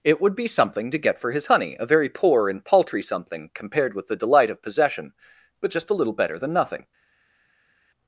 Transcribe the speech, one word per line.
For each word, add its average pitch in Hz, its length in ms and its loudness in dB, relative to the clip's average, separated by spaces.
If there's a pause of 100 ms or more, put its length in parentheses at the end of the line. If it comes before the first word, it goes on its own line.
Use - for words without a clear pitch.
It 151 160 2
would 196 160 0
be 233 120 -6
something 117 420 0
to 151 80 -4
get 110 220 0
for 120 120 -6
his 143 140 -4
honey; 90 340 0
a - 60 -6
very 143 240 2
poor 127 400 2
and 98 160 -6
paltry 180 380 2
something, 85 500 -6
compared 123 400 -4
with 98 140 -8
the 110 100 -4
delight 120 320 4
of 98 140 -10
possession, 107 500 -2 (480)
but 190 100 -2
just - 200 -6
a 214 40 2
little 127 200 0
better 85 240 -2
than 139 160 -6
nothing. - 320 -4 (1200)